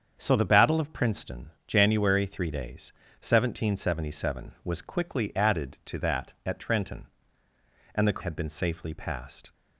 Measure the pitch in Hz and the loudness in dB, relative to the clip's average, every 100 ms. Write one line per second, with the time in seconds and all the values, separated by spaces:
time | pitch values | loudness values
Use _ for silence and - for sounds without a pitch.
0 | _ _ - 123 98 104 120 160 147 - | _ _ 0 2 6 6 6 2 -4 -2
1 | 117 101 - 62 62 _ - 107 104 110 | -2 -2 -6 -10 -12 _ -2 4 4 4
2 | 101 98 98 - 85 73 60 - - _ | 4 2 0 -2 -2 -2 -6 -10 -14 _
3 | _ _ - 117 120 - 110 98 92 80 | _ _ 2 2 2 -2 -2 0 0 0
4 | 78 - 78 65 53 - 90 85 - - | -4 -2 -4 -4 -10 -10 -4 -4 -4 -4
5 | 170 131 107 92 107 92 69 - - 82 | -2 -2 -2 2 2 2 -4 -8 -10 -2
6 | 82 67 - _ - - - 113 98 - | 0 -2 -4 _ -6 -6 -2 -2 -2 -8
7 | - _ _ _ _ _ _ _ _ - | -14 _ _ _ _ _ _ _ _ 0
8 | 107 104 92 82 78 - 87 82 87 78 | 0 0 -6 -4 -4 -2 -2 -2 -6 -6
9 | - 67 67 - - _ _ | -6 -6 -8 -12 -14 _ _